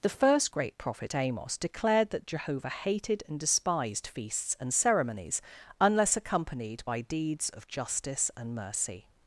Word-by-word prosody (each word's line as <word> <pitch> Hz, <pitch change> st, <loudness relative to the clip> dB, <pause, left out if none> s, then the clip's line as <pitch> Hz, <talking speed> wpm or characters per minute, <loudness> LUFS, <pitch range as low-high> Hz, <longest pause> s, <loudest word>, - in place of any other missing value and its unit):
The 205 Hz, -, +2 dB
first 275 Hz, +7 st, +5 dB
great -, -, -4 dB
prophet -, -, -6 dB
Amos 130 Hz, -3 st, -2 dB
declared 220 Hz, +4 st, +2 dB
that -, -, -5 dB
Jehovah 145 Hz, -5 st, -5 dB
hated 205 Hz, -, -2 dB
and 150 Hz, -1 st, -6 dB
despised 155 Hz, -, +2 dB
feasts 110 Hz, -3 st, -3 dB
and 125 Hz, 0 st, -6 dB
ceremonies 120 Hz, -, +3 dB, 0.4 s
unless 210 Hz, +1 st, +6 dB
accompanied 150 Hz, -, -4 dB
by 120 Hz, -1 st, -3 dB
deeds 155 Hz, +3 st, -2 dB
of -, -, -18 dB
justice 135 Hz, +1 st, -1 dB
and 115 Hz, 0 st, -8 dB
mercy. 105 Hz, -3 st, -3 dB
150 Hz, 145 wpm, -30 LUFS, 120-200 Hz, 0.4 s, unless